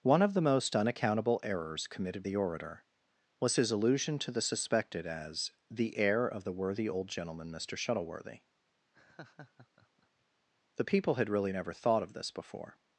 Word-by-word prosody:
One 140 +8 +7
of 205 -1 +4
the 185 - +3
most 135 -5 +4
unaccountable 110 +1 +2
errors 80 -6 -3
committed 95 +1 -6
the 100 0 -4
orator 95 -6 -3 0.5
was 125 -1 +3
his 115 - +4
allusion 130 +8 +2
to - - -2
the 120 -2 -2
suspected 110 -6 0
as 80 -1 -4 0.2
"the 115 -1 -2
heir 105 +4 +4
of 105 -5 -6
the 95 - -4
worthy 95 +4 -2
old 95 -1 -3
gentleman 80 -3 -7
Mister 80 -1 -7
Shuttleworthy." - - -4 2.3
The - - -1
people 190 -6 +3
had 120 -3 +1
really 100 -2 +1
never 90 -3 -5
thought 110 +2 +3
of - - -11
this - - -5
before. - - -12
105 Hz, 155 wpm, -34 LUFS, 90-120 Hz, 2.3 s, One